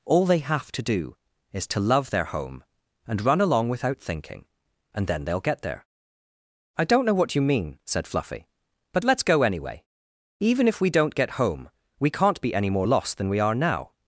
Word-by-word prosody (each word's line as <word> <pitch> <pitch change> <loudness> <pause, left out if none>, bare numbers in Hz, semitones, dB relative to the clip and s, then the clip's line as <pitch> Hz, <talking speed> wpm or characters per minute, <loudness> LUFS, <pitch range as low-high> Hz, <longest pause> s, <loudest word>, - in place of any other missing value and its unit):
All 175 +4 +4
they 180 -2 +4
have 150 -2 -3
to - - -4
do 60 - -3 0.4
is 95 -2 -5
to - - -2
love 130 +6 +2
their 100 -5 0
home, 65 -3 -8 0.4
and 105 -1 -4
run 140 +9 +4
along 120 - +3
without 125 +2 -3
thinking, 80 -5 -9 0.5
and 100 -2 -3
then 75 -2 -3
they'll - - -1
get - - -6
there." - - -8 0.9
"I 165 - +1
don't 245 +9 +4
know 215 - +4
what 180 -6 +1
you 140 - +3
mean," 120 - 0
said - - -3
Fluffy, - - -6 0.5
"but 180 - +1
let's 265 +1 +3
go - - +5
anyway. - - -2 0.6
Even 240 +4 +3
if 215 -3 +1
we 185 - +4
don't 155 -4 +2
get - - -1
home 65 - -1 0.3
we 145 - +3
can't 195 +6 +2
be 125 -3 -2
any 100 -1 0
more 95 -1 0
lost - - +1
than 95 -1 -3
we 100 +1 0
are 110 +2 +2
now." - - -1
130 Hz, 205 wpm, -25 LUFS, -, 0.9 s, go